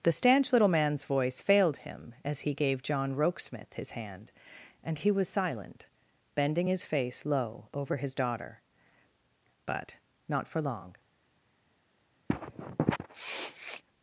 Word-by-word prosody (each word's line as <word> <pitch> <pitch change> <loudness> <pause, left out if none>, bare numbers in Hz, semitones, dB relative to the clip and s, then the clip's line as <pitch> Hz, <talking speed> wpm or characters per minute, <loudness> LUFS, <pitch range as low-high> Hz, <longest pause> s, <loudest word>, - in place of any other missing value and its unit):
The 170 - +6
stanch 260 - +6
little 235 -5 +8
man's 150 -5 +3
voice 130 -2 +1
failed 195 -7 +6
him 120 - -12
as 145 -1 -2
he 145 -2 -1
gave 135 -2 +1
John 135 -1 -1
Rokesmith 155 +5 -1
his - - -7
hand, 105 -2 -9 0.5
and 160 -1 -3
he 205 +8 +3
was 195 -3 +1
silent, 175 - -3 0.5
bending 155 +5 +2
his 185 0 +2
face 130 -3 -1
low 130 -6 -1
over 140 0 -2
his 135 0 -3
daughter. 120 -3 -3 1.0
But, - - -5 0.3
not - - 0
for 160 - -2
long. 105 -11 -5
145 Hz, 125 wpm, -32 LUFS, 130-170 Hz, 1.0 s, little